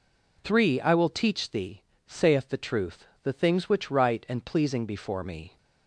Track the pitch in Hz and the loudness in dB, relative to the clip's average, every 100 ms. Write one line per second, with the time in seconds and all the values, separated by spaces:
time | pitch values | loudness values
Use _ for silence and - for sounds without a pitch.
0 | _ _ _ _ - 220 208 131 151 170 | _ _ _ _ 0 4 4 2 2 2
1 | 170 - 226 - - 110 92 98 _ _ | 2 2 -2 0 -6 -6 -8 -12 _ _
2 | _ - 170 139 - 131 - 113 87 - | _ 0 2 2 0 -8 -4 -2 -2 -8
3 | - _ 139 131 170 180 - 202 - 139 | -20 _ -8 0 2 2 0 -2 0 2
4 | 127 117 - 127 - 170 147 123 110 101 | 2 0 -4 -8 -4 -2 0 -2 -4 -8
5 | - 95 87 80 87 _ _ _ | -6 -6 -6 -10 -14 _ _ _